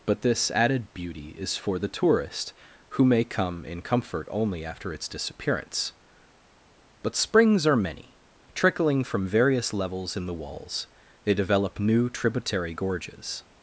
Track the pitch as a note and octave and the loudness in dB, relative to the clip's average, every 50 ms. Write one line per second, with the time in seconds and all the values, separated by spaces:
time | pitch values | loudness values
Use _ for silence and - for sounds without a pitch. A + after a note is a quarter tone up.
0 | _ - G#2 - - B2 A#2 - - - - G#2 A#2 B2 C3+ B2+ A2 - _ F2+ | _ 0 -2 2 2 0 2 2 0 0 2 2 2 2 2 -2 -4 -8 _ -8
1 | F2 F2 D#2+ D#2+ D2 D#2 - - - - - - - G#2 F#2 F2+ G2 G2 - - | -8 -8 -8 -10 -12 -14 -10 -8 -6 -6 -6 -4 -2 -2 -2 0 -2 -4 -2 2
2 | - F3 B2+ F2 C#2+ - - - - - - - - - - - - _ - - | 4 4 4 4 0 -4 -8 -10 -10 -10 -12 -18 -20 -20 -20 -20 -20 _ 2 4
3 | C3+ C3 B2 A2+ A#2 - - - F#2+ F2+ F2 F2 C#2+ C2+ E2+ E2+ - - B2 B2 | 6 6 6 4 2 0 -2 -2 -2 -2 -2 -6 -8 -8 -10 -10 -2 0 0 0
4 | - - - D#2+ D2+ - - G#2+ A2+ G#2+ F#2 E2 D#2+ D#2+ D#2 - - F#2+ D#2+ D2+ | 0 -2 -6 -6 -6 -4 -2 -2 0 0 -2 -4 -6 -8 -10 -8 -8 -8 -8 -8
5 | - - G2+ - - - - - - D3 A#2+ D#2 - - - - - - - _ | -10 -10 -8 -8 -8 -8 -10 -6 -2 -2 -2 -2 -4 -6 -6 -6 -6 -6 -8 _
6 | _ _ _ _ - _ _ _ _ _ _ _ _ _ _ _ _ _ _ _ | _ _ _ _ -20 _ _ _ _ _ _ _ _ _ _ _ _ _ _ _
7 | - A2+ - - - - - A3 A#3 A3 G#3+ F#3 C#3+ D#3 C#3+ A#2 F#2+ E2+ D2 - | -6 -4 -2 -2 -4 4 6 6 6 8 6 4 4 4 4 4 2 0 -4 -10
8 | - - _ _ _ _ _ _ _ _ - - - F#3 - - E3 D3+ C#3 C3+ | -16 -20 _ _ _ _ _ _ _ _ -4 2 2 2 2 4 2 2 2 2
9 | B2+ - - G#2 F#2+ F#2 G2 A2 B2 C#3 C3+ B2 A2+ - - G2+ F#2+ F#2 F#2 F#2 | 0 0 -2 -2 -2 2 4 4 4 4 2 0 -2 -2 -2 -2 -2 -2 -4 -6
10 | F#2 F2+ - G2 F2+ F2+ F2 E2 D2+ C#2+ - - - - - - - - _ - | -6 -6 -6 -6 -4 -4 -6 -6 -6 -8 -10 -12 -10 -8 -8 -8 -8 -10 _ -20
11 | _ _ _ _ _ G#2 G2+ F#2+ G2 F2 G#2 G2 G2 F#2 - - G2+ G#2+ A2 A#2 | _ _ _ _ _ 0 2 2 4 2 2 2 2 0 -2 0 2 4 4 4
12 | A#2+ B2 - - - A#2 A2 B2 - - - F#2+ F2 E2 E2 D#2+ G2 F#2+ F#2 E2+ | 2 2 -2 0 -2 0 0 0 -4 -2 -4 -2 -4 -4 -4 -4 -2 -2 -2 -4
13 | - - - - - - - - - _ _ _ | -6 -10 -16 -14 -12 -12 -12 -12 -14 _ _ _